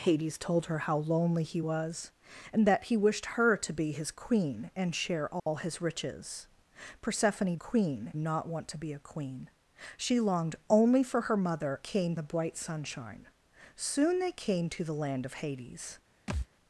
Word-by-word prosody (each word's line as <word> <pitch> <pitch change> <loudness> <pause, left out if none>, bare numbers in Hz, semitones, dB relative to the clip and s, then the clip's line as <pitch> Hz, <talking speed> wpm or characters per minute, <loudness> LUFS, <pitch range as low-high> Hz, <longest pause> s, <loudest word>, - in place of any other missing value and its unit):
Hades 160 -4 +2
told 170 -2 +1
her 160 -2 -2
how 155 -1 +1
lonely 165 +2 +2
he 165 +2 -3
was, 160 0 -3 0.4
and 220 -1 +5
that 195 -2 +5
he 240 - +2
wished 210 0 +3
her 235 -2 +5
to 185 - -4
be 160 -2 -2
his 150 0 -4
queen 190 - -1
and 180 -3 -1
share 160 -3 0
all 155 -3 -2
his 165 +1 -5
riches. 165 -2 -5 0.5
Persephone 210 -5 +2
queen 170 - -1
not 160 +1 -2
want 160 -2 -6
to 165 - -8
be 155 -1 -7
a 145 - -9
queen. 140 -3 -10 0.5
She 245 -2 +3
longed 175 -7 +1
only 235 +5 +8
for 255 -2 0
her 225 - +2
mother 165 -8 -1
came 175 -6 -1
the 165 - -4
bright 165 +2 -3
sunshine. 155 -4 -7 0.5
Soon 325 +6 +3
they 365 -1 0
came 180 - -1
to 180 - -4
the 160 - -4
land 140 -4 -3
of 135 - -8
Hades. 135 -6 -8
165 Hz, 170 wpm, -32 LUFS, 155-205 Hz, 0.5 s, only